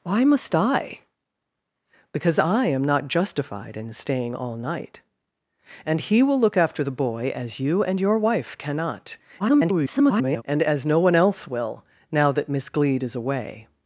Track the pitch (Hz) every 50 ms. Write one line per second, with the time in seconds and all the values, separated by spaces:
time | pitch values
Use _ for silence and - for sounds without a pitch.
0 | _ 175 185 226 254 285 294 269 - - - 160 175 247 285 - - - - -
1 | _ _ _ _ _ _ _ _ _ _ _ _ _ _ _ _ _ _ _ _
2 | _ _ - 143 - 170 156 175 139 165 190 240 262 180 139 131 135 147 143 139
3 | 139 135 - 170 190 - - - 135 - 104 101 98 113 107 107 110 113 113 -
4 | - - 135 127 120 120 120 127 127 123 113 117 117 135 170 151 - - - -
5 | _ _ _ _ _ _ _ _ _ _ _ _ _ - - - - 156 160 156
6 | 127 - 208 226 269 277 277 269 233 208 - 185 170 160 - - 139 139 131 -
7 | 139 120 113 113 120 135 - 131 123 117 - - 131 143 165 196 208 - 190 190
8 | 190 202 214 220 208 220 233 165 123 - - - - - 143 151 165 160 113 -
9 | _ - - - _ _ - - 190 233 294 294 220 170 196 170 143 135 - 262
10 | 285 285 196 220 262 - - - - - 143 151 - 156 151 139 123 151 151 165
11 | 180 185 175 165 180 202 190 - - 143 127 120 117 110 117 117 _ _ _ _
12 | _ _ 160 151 147 143 131 143 - - 139 139 - - - 151 147 143 135 127
13 | 131 120 120 123 113 131 139 131 107 - 104 107 110 _ _ _ _